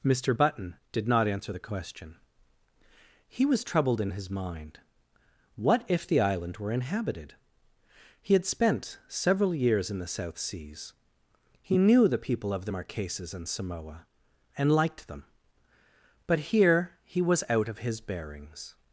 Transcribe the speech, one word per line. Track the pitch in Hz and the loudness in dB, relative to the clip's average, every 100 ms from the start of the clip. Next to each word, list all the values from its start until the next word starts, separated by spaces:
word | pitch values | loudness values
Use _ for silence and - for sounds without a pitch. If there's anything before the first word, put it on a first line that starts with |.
Mister | 135 127 - | 2 2 0
Button | 117 151 - 92 87 _ | 2 2 0 -10 -12 _
did | 113 107 | -4 2
not | 117 107 | 2 2
answer | 98 - | 0 -6
the | 95 | -10
question. | - 98 85 - 80 78 _ _ _ _ _ _ _ _ _ _ _ | -6 -8 -8 -14 -16 -18 _ _ _ _ _ _ _ _ _ _ _
He | - 277 | 0 2
was | 262 | 2
troubled | - 170 135 113 | 0 0 2 0
in | 98 | -2
his | 95 92 | -4 -6
mind. | 98 92 82 76 - _ _ _ _ _ _ _ | -6 -6 -8 -12 -18 _ _ _ _ _ _ _
What | - 113 233 - | -2 2 2 2
if | 170 - | -2 2
the | 147 | 2
island | 98 95 87 90 | 4 0 -4 -6
were | 104 | -4
inhabited? | 120 127 208 190 85 73 - _ _ _ _ _ - - _ | -2 -2 -4 -4 -6 -12 -20 _ _ _ _ _ -20 -20 _
He | - | 2
had | 190 | 2
spent | 180 - 233 127 - - _ | 2 2 2 2 -4 -18 _
several | - - 190 196 | -2 0 2 2
years | 160 123 107 90 | 2 4 4 0
in | 98 | -4
the | 90 | -6
South | - 87 - | -6 -6 -8
Seas. | - 90 76 76 - _ _ _ _ _ _ _ | -10 -10 -12 -14 -18 _ _ _ _ _ _ _
He | _ 185 | _ 4
knew | 196 247 202 | 8 8 6
the | 120 | 4
people | - 120 101 | 0 -2 -2
of | 95 95 | -4 -4
the | |
Marquesas | 95 85 - 92 - 87 | -6 -6 -6 -6 -6 -10
and | 92 82 | -10 -8
Samoa, | - 92 85 78 78 _ _ _ _ _ - | -6 -6 -6 -10 -16 _ _ _ _ _ -2
and | 143 | 2
liked | 156 160 - - | 4 2 -4 -14
them. | 71 - _ _ _ _ _ _ _ _ _ - | -14 -14 _ _ _ _ _ _ _ _ _ -2
But | 165 | -2
here | 147 220 185 165 175 _ | 2 4 6 4 0 _
he | _ 180 | _ -2
was | 175 170 - | 2 2 2
out | 117 107 | 0 0
of | 104 | -4
his | 120 110 | -6 -6
bearings. | - 90 78 73 73 - - _ _ | -6 -8 -8 -12 -16 -16 -18 _ _